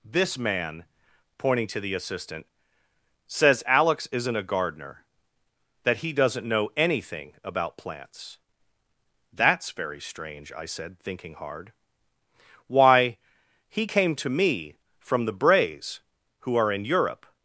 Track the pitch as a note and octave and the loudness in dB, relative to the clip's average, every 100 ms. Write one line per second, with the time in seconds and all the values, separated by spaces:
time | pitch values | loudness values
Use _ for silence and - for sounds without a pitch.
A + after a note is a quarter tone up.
0 | A2 D3+ F#3 B2+ A#2 F#2+ E2 D#2+ - _ | -2 0 0 0 -2 -2 -4 -8 -18 _
1 | _ _ _ - C3+ B2 A2 A2 G2 F#2 | _ _ _ -4 0 0 0 -6 -4 -6
2 | - F2+ - D#2+ - _ _ _ _ _ | -6 -8 -8 -14 -14 _ _ _ _ _
3 | _ _ _ - D3 B2 - C3 D#3+ D3+ | _ _ _ 4 4 4 2 4 4 0
4 | - B2 B2 A2+ F2+ G2 F2 D2+ C#2 C#2 | -4 -4 -2 -4 -2 -2 -2 -4 -16 -16
5 | _ _ _ _ _ _ _ _ B2 A#2 | _ _ _ _ _ _ _ _ -2 0
6 | E3 C#3+ C3 A#2+ A2+ A2 G#2+ - E3+ C3+ | -2 2 2 2 -2 0 0 0 0 0
7 | - D#2+ C#2+ _ G2 F2+ E2 - F#2 D2+ | -4 -12 -12 _ -6 -4 -4 -6 -12 -12
8 | - - - - _ _ _ _ _ _ | -14 -18 -18 -18 _ _ _ _ _ _
9 | _ _ _ - B2 F3+ - - D#2 D2 | _ _ _ 2 2 2 -6 -8 -8 -8
10 | - - D#2 D2 D2 - D#2+ - E2+ F#2 | -12 -12 -12 -12 -14 -12 -12 -10 -12 -10
11 | - F2+ E2 D2+ D2 D2+ F2 _ _ _ | -10 -10 -12 -14 -12 -12 -16 _ _ _
12 | _ _ _ _ _ - _ C3 C3 B2+ | _ _ _ _ _ -20 _ 6 8 8
13 | B2 A2+ _ _ _ _ _ - A3 G3+ | 6 -4 _ _ _ _ _ -6 0 2
14 | F3+ D3 C3+ C#3 F#3+ G#2 D2+ - _ _ | 2 0 -2 0 0 0 -8 -18 _ _
15 | - B2+ A2+ G2 C#3+ F#3+ F#2+ D2 - - | -2 0 0 2 4 6 2 -4 -14 -16
16 | _ _ _ _ B2+ A#2+ G#2+ G2+ G#2+ F3 | _ _ _ _ -2 2 2 0 0 0
17 | A#2+ A#2+ - _ | 0 -4 -18 _